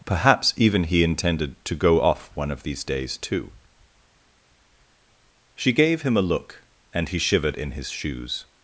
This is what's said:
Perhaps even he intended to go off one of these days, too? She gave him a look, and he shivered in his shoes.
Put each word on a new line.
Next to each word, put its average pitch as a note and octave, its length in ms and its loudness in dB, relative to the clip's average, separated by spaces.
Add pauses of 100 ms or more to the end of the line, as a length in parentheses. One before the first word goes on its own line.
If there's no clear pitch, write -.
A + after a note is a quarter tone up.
Perhaps G2 520 2
even G2+ 280 4
he E2 180 4
intended D#2+ 600 -2
to F2 100 -4
go E2 260 4
off - 320 0
one D2 180 -6
of C#2 120 -8
these C#2+ 200 -8
days, C2 340 -6
too? - 340 -6 (2000)
She - 160 0
gave D#3 300 2
him B2 160 0
a G2+ 40 4
look, E2+ 420 -4 (300)
and E2 160 -2
he F2+ 80 -4
shivered D#2 400 0
in C#2+ 140 -6
his C#2 180 -10
shoes. - 560 -8 (180)